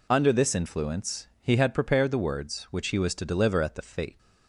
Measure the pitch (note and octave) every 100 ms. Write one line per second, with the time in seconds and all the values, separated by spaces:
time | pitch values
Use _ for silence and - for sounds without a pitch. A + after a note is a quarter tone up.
0 | _ C3+ C#3+ A#2+ C#3 F#2 E2 E2 D2+ E2+
1 | - - - _ - A#2+ C3+ - C3+ C3+
2 | C3+ C3 E2 C#2 D2 - - F#2 - G2+
3 | F2+ - D#2+ F2+ A2 F#2 D#2 - - -
4 | D#2 _ _ _